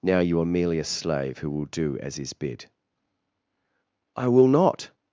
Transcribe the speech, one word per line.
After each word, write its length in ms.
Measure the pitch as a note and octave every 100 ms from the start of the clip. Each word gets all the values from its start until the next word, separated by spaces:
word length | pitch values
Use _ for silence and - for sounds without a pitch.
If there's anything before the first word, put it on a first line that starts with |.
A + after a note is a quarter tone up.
'Now 160 | F#2+ F#2
you 200 | F2 E2
are 40 |
merely 340 | E2+ F2 F2 D#2+
a 40 |
slave 560 | D2 - F2 D2 C2+ C2
who 100 | D2+
will 160 | D2
do 320 | D2 - D#2 C2+
as 180 | C#2+ D2
is 160 | C#2
bid.' 320 | - D2 A#1 - _ _ _ _ _ _ _ _ _ _ _ _ _ _ -
'I 120 | B2+
will 200 | B2+ C3
not!' 420 | C#3+ F#3+ - - _ _